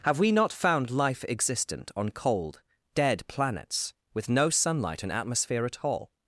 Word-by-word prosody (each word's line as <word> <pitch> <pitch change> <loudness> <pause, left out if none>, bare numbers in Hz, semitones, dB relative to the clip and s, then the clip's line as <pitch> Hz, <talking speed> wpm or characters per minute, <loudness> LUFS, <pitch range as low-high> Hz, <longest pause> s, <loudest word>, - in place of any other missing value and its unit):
Have 150 +1 +2
we 210 +3 +5
not 215 0 +4
found 160 -9 +2
life 135 0 0
existent 120 -2 -1
on 105 +1 -2
cold, 85 - -2 0.3
dead - - +2
planets - - -2 0.2
with 110 +1 -5
no 140 +6 +4
sunlight 160 -6 +2
and 95 - -5
atmosphere 120 +2 0
at 120 - -7
all?" - - -3
125 Hz, 165 wpm, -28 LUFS, 110-150 Hz, 0.3 s, we